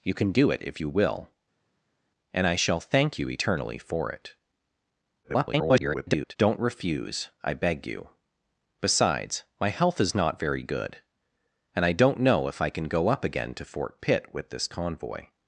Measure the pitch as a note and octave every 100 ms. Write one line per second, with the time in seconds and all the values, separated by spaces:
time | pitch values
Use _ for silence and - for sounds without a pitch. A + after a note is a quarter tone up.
0 | F#2 F#2+ G2+ A#2 C#3+ - - - D2+ D#2
1 | F2 G1+ - _ _ _ _ _ _ _
2 | _ _ _ F#2 F#2 F2 - E2+ - C3+
3 | D3+ - C2 B1+ - E2 A1+ A#1+ - E2
4 | C2 - - _ _ _ _ _ _ _
5 | _ _ - C3+ - D3+ D#3+ F3 C#3 -
6 | - D#2 B1+ - G#2+ A2+ A#2 - F#2 C#2+
7 | G1+ - - _ - D#2+ F2 D2+ A#1 G1+
8 | G1+ _ _ _ _ _ _ _ G2 -
9 | G#2 C2 G1+ - - _ G2+ - F3 -
10 | F#2 G2+ D#2+ - D#2 C2+ B1 C2 G1+ -
11 | _ _ _ _ _ _ _ - F2 E2+
12 | B2+ - C3 F#2 C#2 - D#2 - D#2+ E2
13 | F#2 C3+ D#2 C#2 A#1 - - - C2+ _
14 | - B2 - D2 - B1 - - F2 D#2
15 | A1+ - - _